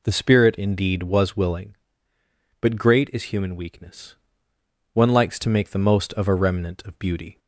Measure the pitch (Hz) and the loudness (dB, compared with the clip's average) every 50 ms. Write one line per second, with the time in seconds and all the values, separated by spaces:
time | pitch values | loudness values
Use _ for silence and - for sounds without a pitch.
0 | _ - - - - - 131 123 117 113 104 - 98 101 98 90 98 95 92 87 | _ -4 -4 -2 2 4 4 6 6 4 2 0 -6 -6 -4 -2 -2 -2 -2 -2
1 | 92 90 98 101 98 92 - 104 95 87 85 87 92 101 104 _ _ _ _ _ | -2 0 2 2 2 0 0 -2 -2 -2 -2 -6 -10 -16 -20 _ _ _ _ _
2 | _ _ _ _ _ _ _ _ _ _ _ _ - 117 113 104 - 117 117 131 | _ _ _ _ _ _ _ _ _ _ _ _ -4 -2 -2 2 2 4 4 4
3 | 143 - - 113 - - - 104 98 92 90 87 87 85 _ - - - - - | 2 -2 -6 -10 -8 -6 -6 -6 -4 -6 -8 -10 -12 -12 _ -18 -20 -20 -20 -20
4 | - - _ _ _ _ _ _ _ _ _ _ _ _ _ _ _ _ _ 113 | -20 -20 _ _ _ _ _ _ _ _ _ _ _ _ _ _ _ _ _ 2
5 | 117 120 123 120 120 - - - - 117 110 104 101 _ - 95 98 104 104 101 | 2 4 4 2 2 0 -4 -6 -4 0 0 0 0 _ -4 0 2 2 2 2
6 | - - - 107 98 101 95 90 95 92 90 90 85 85 87 - - 98 - _ | 0 -4 -6 -4 0 0 0 2 0 0 0 -2 -6 -8 -10 -14 -18 -20 -14 _
7 | - 92 87 82 82 - - _ _ | -6 -4 -4 -6 -8 -14 -18 _ _